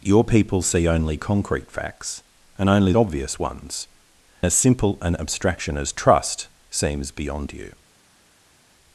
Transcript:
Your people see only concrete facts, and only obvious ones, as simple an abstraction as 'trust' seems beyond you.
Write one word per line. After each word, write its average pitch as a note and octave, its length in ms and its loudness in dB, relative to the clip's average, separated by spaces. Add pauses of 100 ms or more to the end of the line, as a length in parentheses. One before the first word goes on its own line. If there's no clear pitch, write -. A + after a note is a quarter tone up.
Your G2+ 200 6
people G2+ 400 2
see E2+ 240 2
only D#2+ 280 2
concrete F#2 540 -2
facts, - 540 -10 (340)
and G2 140 2
only G2 260 4
obvious D2+ 420 0
ones, C#2+ 520 -8 (540)
as F2+ 120 0
simple B2 460 2
an F2 160 0
abstraction E2 600 -4
as C#2+ 140 -6
'trust' - 560 0 (240)
seems D2 400 -4
beyond C#2+ 420 -8
you. G1+ 220 -16 (1200)